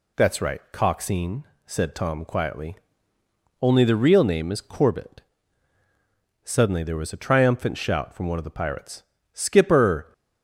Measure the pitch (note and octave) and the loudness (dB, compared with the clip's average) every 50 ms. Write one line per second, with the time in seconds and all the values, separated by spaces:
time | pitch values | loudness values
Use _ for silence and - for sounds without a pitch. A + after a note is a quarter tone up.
0 | _ _ _ - A#2 F#2 - - - C#2+ C2+ - _ _ - - A2 F#2 E2 - | _ _ _ 0 0 0 2 -4 -6 -6 -6 -8 _ _ -4 -2 0 0 0 -2
1 | - - G2+ F2+ F2 F2 G2+ C3+ D3+ _ _ _ _ - - - F2+ D2+ - - | -6 -6 -4 -4 -4 -6 -8 -10 -12 _ _ _ _ -10 -4 -4 -4 -4 -4 -6
2 | G2+ E2 D#2 D#2 D#2+ - - F#2+ E2 C#2 G1+ C2+ D2+ E2 F#2+ _ _ _ _ _ | -6 -6 -6 -8 -10 -6 -6 -4 -4 -4 -8 -10 -12 -12 -14 _ _ _ _ _
3 | _ _ _ _ _ _ _ _ _ _ _ _ - B2+ C3 B2+ B2+ A2+ A2+ G#2+ | _ _ _ _ _ _ _ _ _ _ _ _ 0 2 4 4 4 4 2 2
4 | A#2+ D3+ F#3+ G3 D3 G2 E2+ D#2+ D#2+ E2+ G2+ - _ _ - - D3+ A#2+ E2 - | 4 4 6 4 4 2 0 -2 -4 -6 -6 -8 _ _ -2 0 0 0 0 -2
5 | - - _ - _ _ _ _ _ _ _ _ _ _ _ _ _ _ _ _ | -14 -16 _ -20 _ _ _ _ _ _ _ _ _ _ _ _ _ _ _ _
6 | _ _ _ _ _ _ _ _ _ - - - A#2 G2+ F#2 E2+ D#2+ D#2+ D#2+ D#2 | _ _ _ _ _ _ _ _ _ -4 2 2 2 2 2 -2 -2 -4 -4 -6
7 | D#2 - - - - - C3+ C3+ C3 B2+ B2 - - A#2 D2 - - - F2+ D2+ | -6 -8 -10 -14 -2 2 4 4 4 4 2 0 -4 -6 -6 -4 -4 -2 -2 -2
8 | C2 - - - F#2+ E2+ E2+ E2+ D#2 D#2 _ - F2 D2+ C2+ - - - - - | -4 -8 -10 -8 -6 -4 -4 -6 -6 -10 _ -6 -6 -6 -6 -8 -12 -16 -20 -20
9 | _ _ _ _ _ _ _ - - - - G3+ F#3 - F3 C#3 A#2+ G2+ E2 C#2+ | _ _ _ _ _ _ _ -10 -10 4 4 4 6 6 4 4 4 4 2 -2
10 | - _ _ _ _ _ _ _ | -6 _ _ _ _ _ _ _